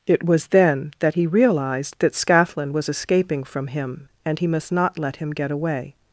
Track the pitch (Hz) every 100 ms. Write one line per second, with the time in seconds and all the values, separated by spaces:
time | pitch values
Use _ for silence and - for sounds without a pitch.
0 | - 175 170 165 - 190 175 139 147 _
1 | 156 175 170 196 254 156 135 131 143 -
2 | 160 - - 170 175 - 143 151 147 147
3 | - 180 185 147 131 139 135 143 135 135
4 | 139 _ 160 156 170 160 - 180 180 -
5 | 147 - 151 147 143 147 165 139 123 _
6 | _